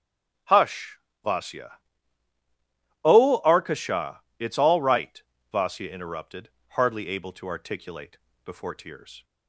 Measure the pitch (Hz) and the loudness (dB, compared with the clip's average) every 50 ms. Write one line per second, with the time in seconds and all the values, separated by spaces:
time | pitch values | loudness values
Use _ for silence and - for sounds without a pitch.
0 | _ _ _ _ _ _ _ _ _ - 190 208 151 - - - - - - _ | _ _ _ _ _ _ _ _ _ 4 4 4 4 2 -2 -14 -14 -16 -18 _
1 | _ _ _ _ _ 104 95 87 - - - 73 62 60 - _ _ _ _ _ | _ _ _ _ _ -4 -4 -2 -4 -10 -16 -16 -18 -18 -20 _ _ _ _ _
2 | _ _ _ _ _ _ _ _ _ _ _ _ _ _ _ _ _ _ _ _ | _ _ _ _ _ _ _ _ _ _ _ _ _ _ _ _ _ _ _ _
3 | - 156 185 226 254 285 269 190 - 156 170 180 170 - 156 - - - 101 90 | 4 8 8 8 8 6 2 2 4 4 4 4 2 -2 -6 -6 -4 -4 -4 -4
4 | 78 69 - - _ _ _ _ 117 113 - - 139 156 175 170 139 131 123 - | -4 -6 -10 -16 _ _ _ _ -8 -6 -2 2 4 4 4 2 2 2 2 0
5 | 73 _ _ - _ _ _ _ _ _ - 101 92 90 - - 101 85 90 92 | 0 _ _ -20 _ _ _ _ _ _ -2 -2 -2 -2 -4 -8 -12 -12 -10 -12
6 | 90 85 85 80 78 _ - 92 110 - _ _ _ _ - - 127 123 113 107 | -10 -10 -10 -10 -10 _ -16 -16 -16 -18 _ _ _ _ 0 0 0 0 0 -4
7 | 98 82 95 95 87 95 - - - 92 87 82 _ - 104 87 - - 85 78 | -8 -8 -8 -8 -8 -10 -12 -12 -10 -10 -10 -10 _ -10 -10 -10 -10 -14 -14 -14
8 | 73 - _ _ _ _ _ _ _ - 90 - - 87 80 - - 85 73 65 | -14 -16 _ _ _ _ _ _ _ -16 -14 -10 -10 -10 -10 -10 -14 -16 -18 -18
9 | - - - - _ _ _ _ _ | -18 -20 -20 -20 _ _ _ _ _